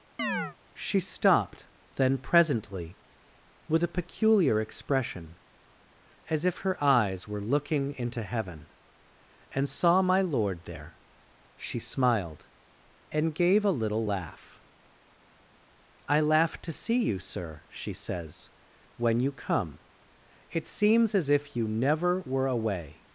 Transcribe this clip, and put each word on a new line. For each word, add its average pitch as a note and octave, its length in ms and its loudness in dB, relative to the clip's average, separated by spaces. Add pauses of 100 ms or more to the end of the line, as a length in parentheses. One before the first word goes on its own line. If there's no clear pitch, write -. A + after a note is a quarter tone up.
(800)
She - 220 0
stopped, - 680 0 (260)
then C3 240 2
presently, G#2+ 800 0 (680)
with D#3 160 2
a - 140 -2
peculiar F3+ 640 2
expression, G2+ 800 -4 (880)
as D#3 160 0
if F3+ 140 0
her F#3+ 260 -2
eyes G#2 460 2
were G#2 120 -4
looking C#3 560 0
into A#2 260 -4
heaven, F#2+ 440 -6 (880)
and C#3 140 0
saw F3+ 340 2
my F#3 180 2
lord G#2+ 440 0
there, D2+ 320 -12 (580)
she - 240 -8
smiled, G#2+ 720 0 (600)
and D#3 280 0
gave F#3 280 4
a G3+ 60 2
little A2 380 0
laugh. G2 560 -6 (1500)
"I D3 120 4
laugh D#3 420 2
to E3 100 -6
see A#3 320 0
you, G#2 140 0
sir," E2 500 -6
she - 240 -8
says; F2 560 -6 (480)
"when A#2 240 2
you C3 100 0
come, G2 500 -4 (680)
it - 160 -4
seems A3 480 2
as D#3+ 160 2
if C#3+ 240 2
you A#2 140 0
never D#3 540 0
were C3 260 0
away." G#2 680 -2